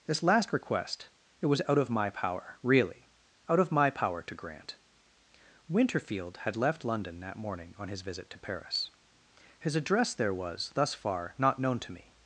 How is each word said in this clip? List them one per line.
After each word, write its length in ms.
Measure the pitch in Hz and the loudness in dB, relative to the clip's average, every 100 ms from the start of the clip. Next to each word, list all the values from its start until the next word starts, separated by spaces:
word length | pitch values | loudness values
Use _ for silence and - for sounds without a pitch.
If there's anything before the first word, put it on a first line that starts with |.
This 180 | - - | -2 2
last 280 | 170 220 196 | 4 4 4
request 580 | 147 - 101 - - - _ _ _ | -2 0 -2 -2 -10 -12 _ _ _
it 40 | |
was 160 | 156 139 - | 2 2 4
out 100 | 143 | 2
of 120 | 127 | 4
my 200 | 113 101 | 0 0
power 480 | - 92 90 - - | 0 -4 -4 -8 -6
really 440 | 120 131 95 - _ _ _ _ - | 4 6 6 -2 _ _ _ _ 2
out 80 | 170 | 2
of 100 | 170 | 4
my 200 | 147 143 | 4 4
power 320 | - 101 85 | 2 -2 -2
to 120 | - | -8
grant. 440 | 87 85 76 - - _ _ _ _ _ - - - - | -12 -12 -12 -16 -20 _ _ _ _ _ -20 -20 -20 -2
Winterfield 720 | 175 254 151 - 98 87 - | 2 2 2 -2 -6 -6 -4
had 180 | - | -4
left 300 | 107 135 156 | 0 0 0
London 340 | 120 113 92 85 | -2 -2 -4 -8
that 180 | 92 101 | -10 -8
morning 380 | 107 90 85 90 | -8 -8 -10 -10
on 120 | 98 | -8
his 120 | 98 | -6
visit 280 | 95 90 - | -8 -8 -10
to 80 | - | -14
Paris. 540 | - 90 - - - _ _ _ _ _ - _ | -8 -8 -6 -6 -6 _ _ _ _ _ -20 _
His 160 | 160 | -2
address 380 | 151 151 202 240 | -2 2 2 2
there 200 | - 107 | 0 0
was, 380 | 92 90 90 - | 0 -4 -6 -6
thus 200 | - 143 | 0 0
far, 420 | - 107 92 87 - | 0 -2 -2 -6 0
not 220 | 135 131 | 0 2
known 180 | 131 120 | 0 0
to 120 | - | -4
me. 220 | 90 - _ | -14 -16 _